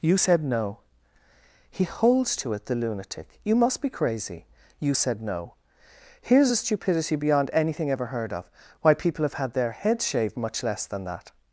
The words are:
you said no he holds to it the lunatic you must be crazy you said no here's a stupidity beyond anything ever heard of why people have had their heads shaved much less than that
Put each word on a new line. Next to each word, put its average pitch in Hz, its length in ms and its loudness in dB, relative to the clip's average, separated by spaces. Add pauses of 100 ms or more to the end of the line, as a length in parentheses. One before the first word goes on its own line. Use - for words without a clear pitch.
you 170 160 4
said 175 280 2
no 113 360 -2 (880)
he - 140 -2
holds 247 540 2
to 117 160 -4
it 104 140 -6
the 127 80 -2
lunatic 104 680 -6
you 214 140 0
must 240 240 2
be 269 80 -4
crazy 113 560 -4 (340)
you 143 160 0
said 113 300 -2
no 90 320 -6 (640)
here's 254 320 4
a 240 60 0
stupidity 170 600 0
beyond 147 380 2
anything 156 380 0
ever 123 160 -2
heard 113 260 -4
of 90 160 -6 (320)
why 156 120 6
people 156 300 0
have 143 100 0
had 135 200 -4
their 120 180 0
heads 233 360 0
shaved 113 280 0
much 113 280 -4
less 107 240 -4
than 98 160 -4
that 87 280 -8 (200)